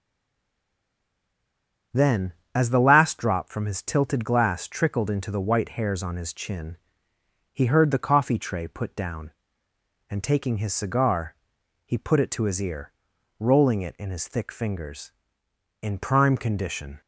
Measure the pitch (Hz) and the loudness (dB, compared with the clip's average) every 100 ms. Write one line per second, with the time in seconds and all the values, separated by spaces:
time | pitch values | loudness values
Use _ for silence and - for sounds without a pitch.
0 | _ _ _ _ _ _ _ _ _ _ | _ _ _ _ _ _ _ _ _ _
1 | _ _ _ _ _ _ _ _ _ 123 | _ _ _ _ _ _ _ _ _ 2
2 | 143 110 90 - _ 123 120 127 131 147 | 2 2 -2 -8 _ -2 2 4 8 8
3 | 160 - 117 92 - 107 104 95 - 147 | 6 0 0 0 -2 -4 -4 -4 -2 -2
4 | 139 127 113 120 110 87 - - 160 123 | 0 -2 0 2 2 0 -8 -2 0 0
5 | 104 101 98 101 95 117 101 - 107 95 | -2 -2 -2 -4 0 0 0 -4 -2 -2
6 | 90 87 82 - - 92 80 85 _ _ | -4 -6 -8 -10 -8 -8 -8 -12 _ _
7 | _ _ _ _ _ - 123 156 156 131 | _ _ _ _ _ -2 2 4 4 2
8 | - 143 - 113 - 90 85 - 113 - | 2 2 2 -4 -2 -6 -6 -6 -8 -4
9 | 90 80 78 _ _ _ _ _ _ _ | -6 -6 -12 _ _ _ _ _ _ _
10 | _ 101 - 143 127 110 104 - 98 117 | _ -6 0 0 0 -2 -2 -4 -4 0
11 | 127 90 82 _ _ _ _ _ _ 120 | 2 0 -4 _ _ _ _ _ _ -6
12 | - 151 131 - 107 92 95 76 73 _ | 0 0 0 -2 -2 -2 -4 -6 -12 _
13 | _ _ _ _ 113 139 139 104 87 - | _ _ _ _ 4 6 6 2 -2 -6
14 | 101 90 - 123 - - 110 92 76 71 | -8 -6 -4 -6 -6 -6 -4 -4 -8 -12
15 | - _ _ _ _ _ _ _ 107 98 | -18 _ _ _ _ _ _ _ -6 -6
16 | - 135 139 135 117 101 87 - 71 71 | 2 4 4 2 0 -2 -4 -6 -10 -14